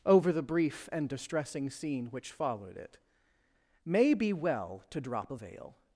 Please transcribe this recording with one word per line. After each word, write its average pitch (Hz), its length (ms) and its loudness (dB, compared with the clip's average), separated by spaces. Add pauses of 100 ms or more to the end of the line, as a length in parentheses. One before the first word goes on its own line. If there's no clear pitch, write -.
Over 185 260 8
the 160 100 0
brief 160 500 0
and 151 160 -2
distressing 139 600 -4
scene 135 380 -4
which 120 240 -10
followed 104 460 -4
it - 200 -14 (880)
may 233 300 6
be 208 180 0
well 117 560 -2
to 156 120 -6
drop 120 300 -6
a 135 60 -6
veil. 107 440 -14 (200)